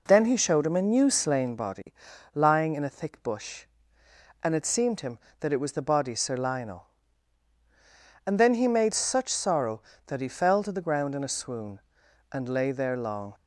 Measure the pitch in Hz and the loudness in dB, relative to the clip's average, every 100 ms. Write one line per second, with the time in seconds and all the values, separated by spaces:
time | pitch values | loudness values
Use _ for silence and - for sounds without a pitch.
0 | - 202 226 247 - 156 156 175 202 240 | 8 6 6 2 4 2 4 0 2 4
1 | 277 - - 139 127 117 104 95 - _ | 4 2 2 0 0 -4 -6 -6 -14 _
2 | - - - 147 151 156 160 147 143 - | -20 -20 -10 2 4 4 2 -2 -6 -6
3 | 156 - 127 104 - - - _ _ _ | -12 -8 -8 -6 -10 -16 -20 _ _ _
4 | _ - - _ 165 160 - - 240 220 | _ -20 -20 _ -2 -2 -2 0 0 -2
5 | 131 117 _ _ 156 139 143 - 139 151 | -8 -10 _ _ -2 -2 -2 -4 0 0
6 | 131 113 - 127 127 131 113 90 _ _ | 0 -4 -4 -2 -2 -4 -8 -12 _ _
7 | _ _ _ _ _ _ _ _ _ - | _ _ _ _ _ _ _ _ _ -20
8 | - - - 202 240 233 247 233 220 - | -20 -10 -4 4 4 6 2 2 2 0
9 | - 262 254 - 202 160 117 110 - - | -2 -2 -2 -4 0 0 0 -4 -12 -20
10 | - 135 131 - 180 202 202 190 165 147 | -10 -6 -6 0 2 2 0 -6 -2 -2
11 | 143 139 135 - - 120 107 98 _ _ | -2 -4 -6 -8 -8 -10 -10 -14 _ _
12 | _ _ _ 139 123 131 135 131 131 127 | _ _ _ -8 -4 -2 -2 -2 -2 -2
13 | 113 104 101 - | -4 -6 -10 -14